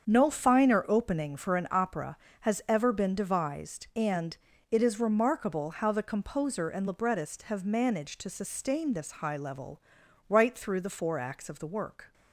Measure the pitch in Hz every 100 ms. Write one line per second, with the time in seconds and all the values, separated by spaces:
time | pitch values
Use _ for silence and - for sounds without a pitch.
0 | - 226 294 - 254 254 269 202 - 214
1 | 233 165 147 139 - 180 180 185 185 160
2 | 135 - - _ - 202 - 220 247 208
3 | 196 190 190 185 151 143 - - - -
4 | 220 180 165 - _ _ _ 226 240 208
5 | 233 214 240 311 208 151 147 - 214 214
6 | 208 208 - 285 285 214 165 190 190 180
7 | 233 208 151 - - 208 190 226 254 190
8 | 147 - 190 - 196 - - 294 320 190
9 | 147 - 156 147 143 135 139 143 _ _
10 | _ _ _ 208 240 - - 190 190 -
11 | 165 156 123 - - 151 156 208 170 -
12 | - _ _